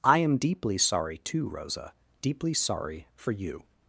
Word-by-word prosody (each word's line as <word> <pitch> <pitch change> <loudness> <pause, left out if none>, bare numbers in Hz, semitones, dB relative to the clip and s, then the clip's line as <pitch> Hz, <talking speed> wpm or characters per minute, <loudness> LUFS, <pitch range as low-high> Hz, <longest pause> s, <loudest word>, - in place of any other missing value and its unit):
"I - - +9
am 155 -4 +4
deeply 130 - 0
sorry 80 -2 +4
too, 160 -3 -2
Rosa. - - -7 0.3
Deeply 150 +4 -1
sorry 80 - 0
for 120 - -3
you." 95 -3 -8
130 Hz, 155 wpm, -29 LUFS, -, 0.3 s, I